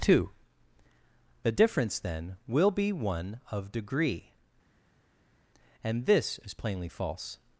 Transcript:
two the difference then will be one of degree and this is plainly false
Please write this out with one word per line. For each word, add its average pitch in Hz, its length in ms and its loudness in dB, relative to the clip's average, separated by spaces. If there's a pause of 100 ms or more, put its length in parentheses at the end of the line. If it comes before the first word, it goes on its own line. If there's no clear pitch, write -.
two 117 300 4 (1120)
the 117 80 2
difference 127 480 2
then 85 400 -6 (100)
will 156 220 4
be 202 200 0
one 101 520 -4 (100)
of 101 180 -6
degree 117 600 -4 (1500)
and 117 240 -2
this 180 380 2
is - 100 -12
plainly 92 360 -4
false - 500 -6 (200)